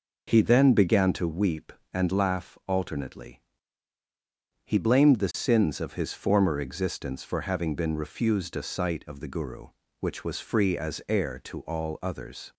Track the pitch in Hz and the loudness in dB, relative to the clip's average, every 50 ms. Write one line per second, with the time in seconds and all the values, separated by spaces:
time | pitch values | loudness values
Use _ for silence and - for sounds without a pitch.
0 | _ _ _ _ _ - - 113 104 - 117 131 139 135 117 107 98 87 110 101 | _ _ _ _ _ 4 4 4 6 6 6 6 6 6 6 6 6 6 4 4
1 | 95 92 87 - 90 85 78 90 104 92 78 78 _ - - _ _ _ - 92 | 4 2 2 0 -2 -4 -2 0 0 -2 -2 -4 _ -16 -20 _ _ _ -2 0
2 | 92 85 92 101 98 95 92 90 87 - - - _ - 95 95 90 - 80 71 | 0 2 2 2 0 0 0 -4 -6 -12 -20 -18 _ -2 -2 -2 -2 -2 -6 -6
3 | 69 65 - - 60 62 60 _ _ _ _ _ _ _ _ _ _ _ _ _ | -6 -8 -12 -14 -16 -16 -18 _ _ _ _ _ _ _ _ _ _ _ _ _
4 | _ _ _ _ _ _ _ _ _ _ _ _ _ _ 107 101 82 113 123 135 | _ _ _ _ _ _ _ _ _ _ _ _ _ _ -2 0 2 4 4 6
5 | 147 151 135 104 101 90 - - - - 117 110 104 78 76 - 82 76 - - | 8 6 6 6 2 -2 -2 -4 0 2 4 4 4 2 0 -4 -6 -6 -2 -4
6 | 82 - - - - 98 101 101 98 87 76 71 71 65 67 - 92 90 - - | -4 -4 -4 -6 0 2 4 4 4 2 0 -2 -4 -6 -4 -4 -4 -4 -4 -6
7 | - 69 65 65 - - - 80 - 98 95 82 85 80 76 73 82 80 78 76 | -6 -8 -8 -8 -8 -6 -6 -4 -2 -4 -4 -2 -2 -2 -2 -2 -2 -2 -2 -2
8 | 76 - - - 117 110 107 101 87 - - 76 67 - - - 90 90 85 71 | -4 -8 -4 -2 0 0 0 0 -2 -6 -8 -8 -8 -6 -4 -4 -2 -2 -2 -4
9 | - - 73 69 76 71 - 85 76 65 60 53 58 - _ _ _ _ _ _ | -8 -12 -10 -10 -10 -6 -4 -4 -4 -4 -8 -12 -14 -18 _ _ _ _ _ _
10 | - 87 - - - 85 80 - - - - 110 104 95 87 - 78 80 76 - | -6 -4 -4 -4 -6 -6 -6 -6 -8 0 2 2 2 2 0 -2 -4 -6 -6 -8
11 | - - 110 104 82 67 64 64 _ - - 76 - - 82 80 80 78 78 - | -4 -2 -2 0 0 -2 -6 -10 _ -10 -10 -10 -6 -6 -4 -4 -4 -4 -6 -4
12 | - 92 87 - 58 57 64 - - - _ | -6 -6 -6 -6 -10 -12 -14 -16 -18 -18 _